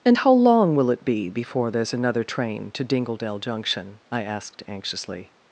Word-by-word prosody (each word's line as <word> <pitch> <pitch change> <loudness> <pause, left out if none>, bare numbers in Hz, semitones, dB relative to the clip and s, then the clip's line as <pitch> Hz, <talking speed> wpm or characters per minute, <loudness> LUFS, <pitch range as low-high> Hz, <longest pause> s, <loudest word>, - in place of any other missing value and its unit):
"And 245 -1 +7
how 265 +2 +5
long 235 -9 +7
will 130 -3 +3
it 120 - -2
be 110 -8 -1
before 120 +3 -3
there's 115 -1 -2
another 120 -2 0
train 110 -3 -5
to 135 - -5
Dingledale 115 -5 -3
Junction?" 105 -3 -4
I 120 -1 -2
asked 105 0 -9
anxiously. 100 -2 -8
120 Hz, 175 wpm, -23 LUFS, 105-130 Hz, -, And